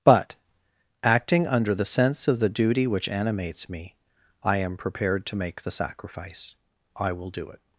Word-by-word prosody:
But, - - +6 0.7
acting 120 +10 +4
under 115 -6 +1
the 105 - -2
sense 130 +8 +5
of 130 -5 +3
the 110 -2 +2
duty 115 +5 +1
which 100 -6 -1
animates 100 -5 -2
me, 90 0 -12 0.5
I 100 +1 +2
am 90 -1 -4
prepared 95 0 -3
to 105 - -2
make 90 -4 -6
the - - -6
sacrifice. - - -1 0.4
I 100 -2 -2
will 90 +1 -9
do - - -8
it.' - - -20
100 Hz, 170 wpm, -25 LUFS, 95-120 Hz, 0.7 s, But